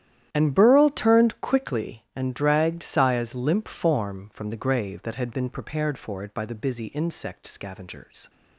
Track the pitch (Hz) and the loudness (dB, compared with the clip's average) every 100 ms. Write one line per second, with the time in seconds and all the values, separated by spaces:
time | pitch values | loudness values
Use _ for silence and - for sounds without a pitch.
0 | _ _ _ 151 151 135 226 277 294 - | _ _ _ 0 2 6 6 8 6 4
1 | 220 226 233 - - 262 262 120 104 110 | 4 6 6 0 0 0 0 -4 -4 -10
2 | _ - 131 123 147 151 160 170 - - | _ -4 -4 0 2 4 2 -2 -2 2
3 | 131 123 117 123 127 196 - - 165 135 | 2 2 -2 -2 0 0 -2 -2 2 2
4 | 101 98 101 - 107 110 131 131 101 95 | 0 -6 -12 -8 -6 -2 0 0 -2 -6
5 | 113 117 123 127 127 135 123 156 151 135 | -8 -6 -4 -4 -4 -6 -6 -4 -4 -4
6 | - 95 104 - 107 113 135 117 110 147 | -8 -8 -6 -6 -6 -4 -4 -4 -8 -4
7 | 165 - 98 - - - 98 95 92 73 | -4 -4 -8 -10 -14 -10 -12 -12 -14 -16
8 | - - - _ _ | -14 -12 -12 _ _